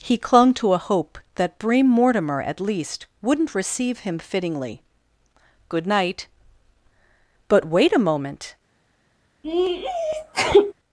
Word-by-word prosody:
He 245 -2 +1
clung 245 +3 +6
to 210 -7 +1
a 180 - +2
hope 165 -4 -3 0.2
that 180 -2 -3
Bream 245 +5 +3
Mortimer 235 - +2
at 145 +6 -7
least 190 -5 -5 0.2
wouldn't 295 +7 0
receive 245 +5 -3
him 180 -5 -6
fittingly. 160 - -6 0.9
"Good 165 0 -4
night!" 195 -2 -1 1.2
"But 200 -6 +4
wait 180 - +3
a 370 - +4
moment!" 150 - -3
195 Hz, 110 wpm, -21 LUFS, 165-245 Hz, 1.2 s, clung